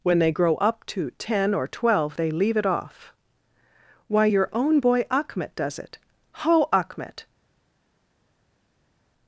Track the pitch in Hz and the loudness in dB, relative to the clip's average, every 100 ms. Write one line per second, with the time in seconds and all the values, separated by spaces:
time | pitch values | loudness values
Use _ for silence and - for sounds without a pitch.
0 | 180 175 165 156 175 156 214 - - 196 | 2 4 2 2 0 2 0 -2 -10 -6
1 | 147 _ - 208 196 185 131 - 233 190 | -6 _ -4 -2 0 0 -4 -2 0 2
2 | 151 147 165 156 214 220 196 156 - - | 0 -2 -4 0 0 0 -2 -2 -6 -20
3 | - _ _ _ _ _ _ _ _ _ | -20 _ _ _ _ _ _ _ _ _
4 | _ 208 214 202 - 226 285 311 247 247 | _ 2 4 2 0 0 2 2 4 0
5 | - 262 - 185 156 - 147 - - - | 0 -4 -4 -6 -6 -4 -6 -6 -14 -18
6 | _ _ _ - 311 330 285 190 - - | _ _ _ -6 2 2 4 0 -2 -10
7 | 127 - - _ _ _ _ _ _ _ | -12 -14 -20 _ _ _ _ _ _ _
8 | _ _ _ _ _ _ _ _ _ _ | _ _ _ _ _ _ _ _ _ _
9 | _ _ | _ _